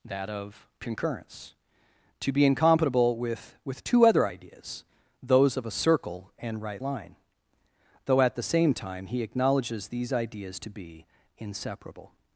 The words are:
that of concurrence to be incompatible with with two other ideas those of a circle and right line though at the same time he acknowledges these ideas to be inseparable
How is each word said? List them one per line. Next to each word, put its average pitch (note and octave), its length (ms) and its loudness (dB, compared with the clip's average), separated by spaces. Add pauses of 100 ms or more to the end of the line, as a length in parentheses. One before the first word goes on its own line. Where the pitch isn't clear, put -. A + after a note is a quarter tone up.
that G2 260 -8
of G#2 380 -10 (120)
concurrence - 760 -6 (640)
to - 120 0
be C#3+ 140 4
incompatible C#3 720 4
with A#2 480 -6
with C3 180 -8
two A#3+ 220 4
other F3 220 4
ideas - 580 -12 (380)
those C3 340 4
of A#2 100 -4
a A2 60 -6
circle F#2+ 680 0
and A2 240 -6
right G#2 220 -8
line A2 340 -8 (920)
though C3+ 160 4
at B2+ 140 4
the A#2 80 -4
same E3 300 4
time F#2 340 -6
he A#2+ 160 -2
acknowledges B2+ 640 0
these B2 260 -4
ideas G#2+ 460 -4
to - 100 -10
be E2 380 -14 (300)
inseparable G2+ 760 -10 (220)